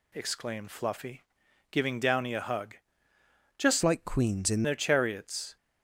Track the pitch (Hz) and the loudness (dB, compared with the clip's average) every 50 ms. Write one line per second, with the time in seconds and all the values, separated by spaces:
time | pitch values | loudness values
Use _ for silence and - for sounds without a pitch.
0 | _ _ _ 151 - - - - - 120 110 107 104 98 - - 120 110 101 - | _ _ _ -8 -6 -6 -6 -6 -6 -8 -8 -8 -10 -12 -8 -2 -2 -2 -2 -2
1 | - 127 127 - _ _ _ _ _ _ _ _ _ _ - 147 131 135 127 120 | -10 -12 -12 -14 _ _ _ _ _ _ _ _ _ _ 0 0 0 2 -2 0
2 | 123 127 127 127 123 123 117 107 98 120 123 104 101 110 - - _ _ _ _ | 2 2 2 2 0 -2 -4 -4 -2 -4 -4 -4 -4 -10 -16 -20 _ _ _ _
3 | _ _ _ _ _ _ _ _ _ _ _ - - 277 262 - - 165 170 - | _ _ _ _ _ _ _ _ _ _ _ 2 2 2 4 4 4 2 2 2
4 | _ - - 135 123 113 101 95 98 104 110 107 113 147 143 - - - 151 139 | _ -2 0 2 2 2 0 0 0 0 2 2 2 0 0 -2 2 2 4 4
5 | 127 113 104 95 - - - - - - - _ _ _ _ _ | 4 0 -2 -6 -10 -10 -10 -10 -10 -10 -16 _ _ _ _ _